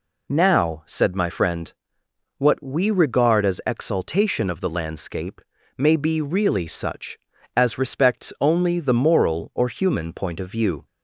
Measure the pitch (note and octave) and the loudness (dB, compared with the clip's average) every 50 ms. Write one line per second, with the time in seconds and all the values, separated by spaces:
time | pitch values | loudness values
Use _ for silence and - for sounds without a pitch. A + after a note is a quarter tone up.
0 | _ _ _ _ _ _ C3+ D#3 F3 G3 F3 A#2 F2 E2 D#2+ D#2 _ - - - | _ _ _ _ _ _ 0 2 2 4 4 4 2 0 -4 -8 _ -6 0 2
1 | A#2 G2 F2+ F#2+ F2+ E2+ - - G#2 F2+ F2 E2+ E2 - _ _ _ _ _ _ | 2 2 2 0 -2 -2 0 0 0 0 0 -2 -6 -8 _ _ _ _ _ _
2 | _ _ _ _ _ _ _ _ C3+ D3 - - - C3+ C3 D#3+ F#3+ G#3+ G#3+ F#3 | _ _ _ _ _ _ _ _ 2 2 2 2 -4 -6 -4 -2 0 0 2 2
3 | E3 C3 A2+ C3 A#2+ A#2 A2+ G#2+ G2+ G2 F#2 F#2+ - - A#2+ - - - G#2+ F#2+ | 2 2 4 2 4 4 4 4 2 2 0 0 -4 -4 -4 -4 -4 -2 -2 -2
4 | F#2 - - F#3 A3 G3+ - - G#2+ F#2 F2 E2 F#2 F2 D#2+ F2 E2 D#2 D#2+ D#2 | -4 -2 0 0 0 0 0 -2 -2 -2 -2 -2 -4 -4 -2 -2 -4 -4 -6 -6
5 | - - - - E2 F#2 - - _ _ _ _ _ _ _ - C3+ D#3 D#3+ D3 | -8 -6 -6 -6 -6 -6 -10 -14 _ _ _ _ _ _ _ 0 2 2 2 2
6 | C#3 D#3+ D#3+ D#3 D3+ C#3 D#3+ G3+ G#3+ F#3+ B2 G2 E2+ D#2+ - - - E2 - - | 0 -2 -2 -2 -4 -2 -2 0 0 2 0 0 -2 -2 -4 -2 -2 -4 -6 -6
7 | - - - _ _ _ _ _ _ _ _ B2 B2+ A#2+ - - C3 - - - | -12 -14 -14 _ _ _ _ _ _ _ _ 0 0 0 0 -2 -2 -2 2 2
8 | C#3 B2+ A#2+ _ - - - _ C3+ D3+ E3+ F3 F3+ F3 F3 F3 D3 C3+ A#2+ A#2+ | 2 2 2 _ -6 -6 -2 _ 2 2 2 2 0 0 0 0 2 2 2 4
9 | C3+ D#3+ E3+ D3 G2+ E2+ D#2+ D#2+ D#2+ - _ - B2 B2 - - F#3+ F#3 C#3+ F2+ | 4 4 4 4 4 2 0 -2 -6 -6 _ -2 -2 -2 -2 -2 0 0 0 0
10 | D#2+ E2 D#2+ - G2 F2 E2 E2 F#2+ F#2 - A2+ A2+ G2 D#2+ C#2+ - _ _ _ | -4 -6 -6 -6 -6 -6 -4 -6 -8 -6 -2 0 0 0 0 -4 -8 _ _ _